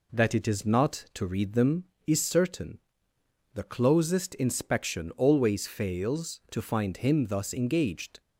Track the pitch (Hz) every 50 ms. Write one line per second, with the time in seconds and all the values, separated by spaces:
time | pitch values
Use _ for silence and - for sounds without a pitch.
0 | _ _ - 113 113 110 - 110 - 117 104 98 - 107 110 120 143 156 - -
1 | - _ _ - 107 87 92 98 104 95 104 120 123 135 156 175 180 _ _ _
2 | _ - 156 156 - - - 165 180 180 - - 85 82 87 - _ _ _ _
3 | _ _ _ _ _ _ _ _ _ _ _ 98 98 _ - - 120 131 151 170
4 | 160 160 180 185 180 - - - 135 123 - - - _ 131 113 - - - 92
5 | 80 82 - - 127 139 156 143 123 110 104 98 - - - - 110 95 90 90
6 | 95 110 143 160 165 - - - _ _ - 117 104 - 117 110 104 95 87 -
7 | - 131 156 156 127 98 101 98 101 - - 131 123 123 151 170 156 107 80 -
8 | - - - - _ _ _